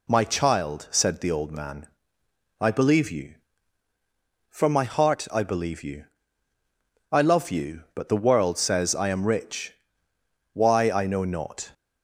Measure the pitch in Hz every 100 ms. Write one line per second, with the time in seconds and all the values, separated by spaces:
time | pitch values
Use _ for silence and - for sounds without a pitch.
0 | - 117 110 - 143 110 78 76 - -
1 | 98 80 90 78 76 78 73 71 - _
2 | _ _ _ _ _ _ 107 110 135 156
3 | 143 80 71 - _ _ _ _ _ _
4 | _ _ _ _ _ - 151 147 127 -
5 | 156 147 - 110 101 92 85 80 73 71
6 | - _ _ _ _ _ _ _ _ _
7 | _ 143 151 175 - 85 71 80 - -
8 | 82 107 117 123 92 85 - 92 90 76
9 | 98 95 101 110 - - - _ _ _
10 | _ _ _ _ _ 98 113 113 113 98
11 | 95 98 92 87 73 - - _ _ _